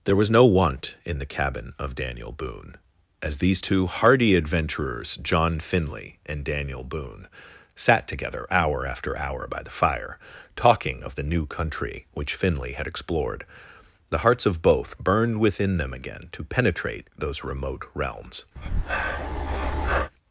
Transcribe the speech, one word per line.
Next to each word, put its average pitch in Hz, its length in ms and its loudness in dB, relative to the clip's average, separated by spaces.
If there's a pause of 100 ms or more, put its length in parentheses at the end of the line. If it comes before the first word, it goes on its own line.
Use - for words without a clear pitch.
There 98 120 4
was 107 160 4
no 117 140 10
want 90 500 4 (100)
in 80 140 -4
the 67 80 -6
cabin 65 500 -4
of 67 160 -6
Daniel 62 380 -8
Boone. 50 460 -12 (440)
As 76 160 -4
these 92 240 2
two 92 260 2
hardy 117 480 6
adventurers, 73 840 0
John 82 420 2
Finley 69 680 -4
and 73 200 -8
Daniel 71 400 -6
Boone, 60 420 -10 (480)
sat - 320 4
together 60 420 -8
hour 76 360 0
after - 320 -6
hour 67 320 -6
by - 120 -8
the - 140 -14
fire, 67 420 0 (380)
talking 85 480 2
of 60 120 -10
the 73 140 -4
new 82 160 2
country - 680 -6
which - 220 -4
Finley 67 380 0
had 67 140 -6
explored, 69 560 -4 (680)
the 80 100 0
hearts 123 260 4
of 87 160 2
both 76 380 4
burned 110 420 2
within 98 380 2
them 67 140 -2
again - 380 -12
to - 140 -10
penetrate 90 640 -2 (100)
those 73 240 -4
remote 67 500 -6
realms. 64 520 -6 (1900)